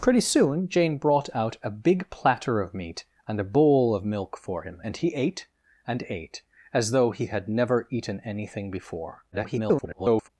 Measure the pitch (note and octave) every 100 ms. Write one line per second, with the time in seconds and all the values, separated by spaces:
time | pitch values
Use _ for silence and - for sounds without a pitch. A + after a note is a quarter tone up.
0 | - B3 - D4+ E3 D3+ F#3 F3+ E3+ C#3+
1 | D3+ C#3+ C#3+ A#2+ A2+ - A2+ G#2+ D#3+ F#3
2 | - - C#3 B2 - A2 F#2 F#2 E2+ -
3 | - _ - G#2+ G2 C3+ D3+ C#3 A#2+ G2+
4 | G#2 G#2 F#2+ - - F2 F2+ F2 A2+ -
5 | E3+ C#3+ C#3+ - - _ _ _ - A#2+
6 | - F#2+ D#2+ - _ _ - C3 A2 C3
7 | A#2+ G#2 A2+ G#2+ F#2+ A2 A#2+ B2 - A#2
8 | A2 G2 A2+ G#2 G#2+ A2 G2 F#2 - E2+
9 | D#2+ - _ G2+ - A#2 G#2+ A2 - -
10 | F#2+ A2 -